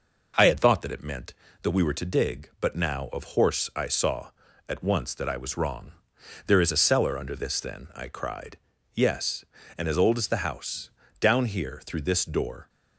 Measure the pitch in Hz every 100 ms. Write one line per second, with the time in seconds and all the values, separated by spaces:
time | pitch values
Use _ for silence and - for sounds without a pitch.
0 | _ _ _ - 107 - 120 107 71 67
1 | 76 67 - - - _ - 92 80 71
2 | 95 139 90 62 73 _ 85 85 82 67
3 | 69 71 67 - 95 - - - 69 -
4 | 78 62 - _ _ _ - - 90 98
5 | 62 - 69 64 62 - 76 58 65 -
6 | _ _ - - - 98 82 76 - 131
7 | 80 67 67 64 69 - 65 50 60 -
8 | 64 - 62 50 - - _ _ _ -
9 | 120 71 - - _ - - - 82 76
10 | 98 117 104 104 80 - - - - _
11 | _ _ 107 123 123 95 65 67 - 82
12 | 73 90 - 78 62 64 - _ _